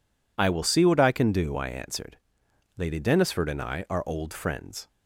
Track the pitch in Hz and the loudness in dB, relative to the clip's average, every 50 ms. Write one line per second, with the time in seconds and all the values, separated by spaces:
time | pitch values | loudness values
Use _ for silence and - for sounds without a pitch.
0 | _ _ _ _ _ _ _ - 98 95 90 82 76 - - 160 175 180 170 147 | _ _ _ _ _ _ _ 0 2 2 2 0 -2 0 2 4 4 6 6 6
1 | 135 131 127 - 131 110 95 92 82 73 69 67 67 64 62 64 - - - - | 4 4 4 4 2 2 4 2 0 0 -2 -4 -6 -6 -8 -10 -10 -10 -10 -12
2 | - - - _ _ _ _ _ _ _ _ _ _ _ _ - 90 80 78 80 | -12 -14 -18 _ _ _ _ _ _ _ _ _ _ _ _ -6 -4 -4 -4 -2
3 | 73 113 147 190 185 - - 92 82 76 73 69 64 60 67 82 101 - 92 87 | 0 2 4 4 2 2 0 -2 -2 -2 -2 -4 -6 -6 -6 -8 -6 -4 -4 -4
4 | - - 80 80 78 78 - - - - 71 - - - 101 - - _ _ _ | -4 -4 -6 -6 -6 -8 -10 -6 -6 -4 -6 -6 -10 -14 -16 -16 -18 _ _ _
5 | _ | _